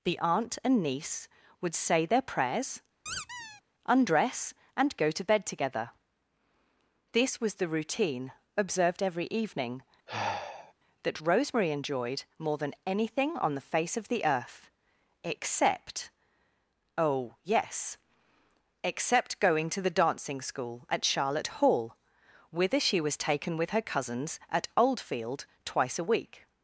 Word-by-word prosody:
The 175 Hz, -3 st, 0 dB
aunt 215 Hz, +8 st, +1 dB
and 250 Hz, -2 st, +5 dB
niece 140 Hz, -1 st, -3 dB, 0.3 s
would 175 Hz, -2 st, -2 dB
say 165 Hz, -2 st, +3 dB
their 245 Hz, +6 st, +4 dB
prayers, -, -, -1 dB, 1.1 s
undress, 250 Hz, 0 st, +4 dB, 0.2 s
and 275 Hz, +2 st, +3 dB
go 155 Hz, -, +3 dB
to 195 Hz, +5 st, -4 dB
bed 215 Hz, 0 st, +4 dB
together. -, -, -3 dB, 1.2 s
This 250 Hz, +2 st, +3 dB
was 215 Hz, -3 st, 0 dB
the 185 Hz, -3 st, -1 dB
routine, 155 Hz, -, -1 dB, 0.2 s
observed 180 Hz, -3 st, +2 dB
every 175 Hz, -3 st, -1 dB
evening, 140 Hz, -, -3 dB, 1.2 s
that -, -, -3 dB
Rosemary 185 Hz, -, +3 dB
enjoyed 135 Hz, -2 st, -3 dB
more 155 Hz, -2 st, -1 dB
than 150 Hz, -2 st, -4 dB
anything 225 Hz, -, 0 dB
on 150 Hz, -, +1 dB
the 135 Hz, -2 st, -7 dB
face 165 Hz, 0 st, 0 dB
of 225 Hz, -3 st, -5 dB
the 240 Hz, -, 0 dB
earth, -, -, -1 dB, 0.5 s
except -, -, 0 dB, 0.9 s
oh, 135 Hz, -8 st, +1 dB
yes! 215 Hz, +6 st, 0 dB, 0.9 s
except 245 Hz, -1 st, +2 dB
going 160 Hz, -5 st, +4 dB
to 195 Hz, +4 st, -2 dB
the 185 Hz, -, +2 dB
dancing 145 Hz, -4 st, +2 dB
school 120 Hz, -2 st, -7 dB
at -, -, 0 dB
Charlotte 140 Hz, +3 st, +2 dB
Hall, 190 Hz, -, +3 dB, 0.5 s
whither 185 Hz, -, +2 dB
she 195 Hz, -, +4 dB
was 150 Hz, -2 st, 0 dB
taken 160 Hz, +2 st, 0 dB
with 165 Hz, +4 st, -1 dB
her 220 Hz, +1 st, +3 dB
cousins 135 Hz, -, -3 dB
at 170 Hz, 0 st, 0 dB
Oldfield 140 Hz, -, +1 dB, 0.2 s
twice -, -, 0 dB
a -, -, -1 dB
week. -, -, -1 dB
170 Hz, 130 wpm, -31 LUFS, 145-220 Hz, 1.2 s, and